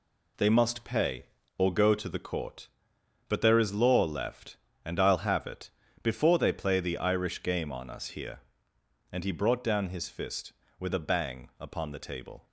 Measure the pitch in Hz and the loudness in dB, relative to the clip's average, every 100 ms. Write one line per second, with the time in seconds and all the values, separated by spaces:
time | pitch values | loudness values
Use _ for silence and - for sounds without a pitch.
0 | _ _ _ - 104 113 117 - - 127 | _ _ _ 0 4 6 4 -2 -4 -2
1 | 82 64 - _ _ - 95 92 104 104 | 0 -4 -14 _ _ 0 2 4 4 4
2 | 95 87 - 82 57 - - _ _ _ | -2 -8 -6 -6 -6 -12 -20 _ _ _
3 | _ _ _ 104 113 117 107 101 123 123 | _ _ _ 2 4 6 4 2 4 4
4 | 82 71 55 - - - _ _ - 85 | 2 -2 -6 -10 -20 -20 _ _ -6 2
5 | 98 90 101 87 - - - _ _ _ | 4 4 2 -2 -2 -12 -16 _ _ _
6 | 117 - 156 170 104 - 98 95 87 82 | -4 2 4 4 2 2 0 0 0 -2
7 | 90 92 90 - - 90 78 64 64 58 | 0 0 -2 -4 -2 -2 -4 -8 -10 -12
8 | - 80 58 55 _ _ _ _ _ _ | -12 -10 -10 -12 _ _ _ _ _ _
9 | _ 92 95 85 104 123 117 104 95 92 | _ -6 -4 0 0 0 0 -2 -2 -6
10 | - - 67 - - _ _ _ 92 90 | -10 -8 -8 -8 -14 _ _ _ -4 -4
11 | 78 90 71 64 60 _ 78 87 76 71 | 0 -2 -2 -8 -16 _ -10 -6 -6 -8
12 | - 67 55 53 _ | -10 -10 -10 -18 _